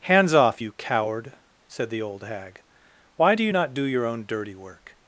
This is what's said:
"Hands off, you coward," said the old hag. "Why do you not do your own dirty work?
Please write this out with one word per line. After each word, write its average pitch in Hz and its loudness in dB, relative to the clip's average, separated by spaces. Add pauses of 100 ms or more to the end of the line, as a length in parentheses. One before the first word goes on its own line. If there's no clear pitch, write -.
"Hands 185 4
off, 127 6
you 110 -8
coward," 113 -4 (340)
said 113 -8
the 113 -6
old 101 -10
hag. 98 -14 (540)
"Why 180 4
do 220 0
you 214 0
not 170 -2
do 139 -4
your 127 0
own 117 -6
dirty 104 -8
work? 95 -20 (120)